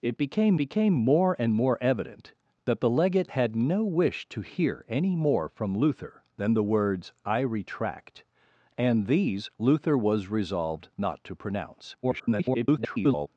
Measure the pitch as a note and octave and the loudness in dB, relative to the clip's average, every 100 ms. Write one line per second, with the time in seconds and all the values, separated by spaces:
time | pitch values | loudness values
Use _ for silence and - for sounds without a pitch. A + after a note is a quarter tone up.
0 | A#2+ A#2+ C#3+ - G#3+ E3+ C#3 G#3+ G#3+ D#3 | -4 -2 -2 2 4 4 2 2 2 4
1 | A2+ D#3 F#3 - A#2 A2 B2+ B2 B2 A#2 | 4 4 4 2 0 2 2 2 0 0
2 | D#2+ - - _ _ _ - A2+ A#2+ B2 | -4 -12 -20 _ _ _ -2 0 2 2
3 | F#3 F#3 E3 C3+ A#2+ A2 B2+ F#3+ A3 E3 | 2 0 0 -2 0 0 0 0 0 0
4 | E3 - - - G2 - D3+ D#2 - A#2 | 0 -2 -10 -10 -8 -2 -2 -2 -6 -2
5 | F#3+ F3 D3+ A2+ D#2 - G#2 G2 D3 - | 0 0 2 2 -2 -4 -4 0 0 -2
6 | E2+ - _ - G2+ A2 G#2 G#2+ G2+ F#2+ | -10 -16 _ -4 0 2 2 2 2 -2
7 | - _ G2+ A2+ C3 A2 F2+ - G#2+ C2+ | -6 _ -4 -2 -2 -4 -8 -8 -8 -8
8 | - - _ _ _ _ _ - B2 A#2 | -18 -20 _ _ _ _ _ -2 2 2
9 | G2 D#3+ E3+ G2 - - A#2 D3+ E3 C#3+ | 2 2 2 -4 -8 -2 0 2 0 0
10 | G#2+ G#2+ F#2 A2 F#2 F#2 D#2+ D#2+ E2+ - | 2 0 -2 -4 -2 -4 -4 -6 -10 -6
11 | G2+ D2 - F#2 G#2+ G2 D#2+ - - - | -6 -6 -12 -10 -6 -6 -8 -14 -20 -6
12 | B2+ B2 - G#2+ A2 B2 - D3 - - | -4 -2 -2 -2 0 0 0 0 -2 0
13 | C3+ D2 D2 | 0 0 -4